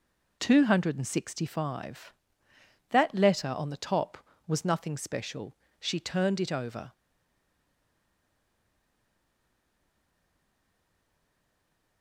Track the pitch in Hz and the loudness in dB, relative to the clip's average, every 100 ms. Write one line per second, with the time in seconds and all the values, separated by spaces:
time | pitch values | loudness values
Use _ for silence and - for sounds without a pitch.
0 | _ _ _ _ - 269 254 190 170 139 | _ _ _ _ 6 6 8 4 2 -2
1 | 127 - - - 160 - 151 123 - - | -2 -4 -6 -6 -6 -4 -6 -6 -10 -14
2 | - _ _ _ _ - - _ _ 254 | -20 _ _ _ _ -20 -20 _ _ 2
3 | 302 190 202 180 135 127 147 143 - 180 | 4 6 4 4 -4 -4 -6 -6 -2 0
4 | - - _ _ - 156 180 165 160 147 | 0 -8 _ _ -4 -2 0 -2 -2 -8
5 | - 135 - - 107 _ _ _ - 175 | -6 -8 -8 -10 -12 _ _ _ -6 -6
6 | - 185 190 190 175 143 120 - 123 _ | -2 0 0 0 -2 -4 -6 -10 -14 _
7 | _ _ _ _ _ _ _ _ _ _ | _ _ _ _ _ _ _ _ _ _
8 | _ _ _ _ _ _ _ _ _ _ | _ _ _ _ _ _ _ _ _ _
9 | _ _ _ _ _ _ _ _ _ _ | _ _ _ _ _ _ _ _ _ _
10 | _ _ _ _ _ _ _ _ _ _ | _ _ _ _ _ _ _ _ _ _
11 | _ _ _ _ _ _ _ _ _ _ | _ _ _ _ _ _ _ _ _ _